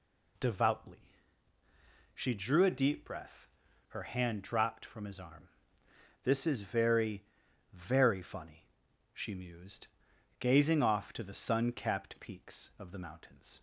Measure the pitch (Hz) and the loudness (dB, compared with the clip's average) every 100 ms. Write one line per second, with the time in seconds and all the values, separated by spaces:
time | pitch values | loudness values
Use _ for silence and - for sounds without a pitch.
0 | _ _ _ _ 127 98 113 110 - 87 | _ _ _ _ -2 4 2 2 -8 -20
1 | - _ _ _ _ _ _ _ - _ | -20 _ _ _ _ _ _ _ -20 _
2 | _ - 131 110 101 151 190 135 135 147 | _ -4 -2 -2 2 4 4 2 0 0
3 | - 90 - - - _ _ _ _ 107 | -8 -10 -10 -20 -20 _ _ _ _ -10
4 | 92 123 120 107 - 117 110 - - 110 | -6 -2 0 -2 -2 2 2 0 -16 -10
5 | 104 95 85 80 87 _ _ _ _ - | -10 -8 -12 -16 -20 _ _ _ _ -20
6 | - _ - 139 160 123 101 117 117 117 | -20 _ 0 2 2 0 0 2 4 4
7 | 110 104 _ _ _ _ _ 90 87 135 | 2 -4 _ _ _ _ _ -18 0 4
8 | 127 95 - 95 80 78 _ _ _ _ | 6 4 -6 -10 -10 -18 _ _ _ _
9 | _ - - 95 90 85 92 - - _ | _ -10 -8 -6 -8 -14 -14 -14 -14 _
10 | _ _ _ _ 123 139 147 160 120 104 | _ _ _ _ 4 6 6 4 4 2
11 | - - 98 98 - 113 120 - 117 98 | -2 -10 -8 -6 0 2 0 -2 -2 -2
12 | - - - 92 - - - - 92 92 | -4 -16 -12 -12 -12 -14 -16 -14 -10 -8
13 | 85 82 - 69 - - | -10 -12 -18 -18 -16 -16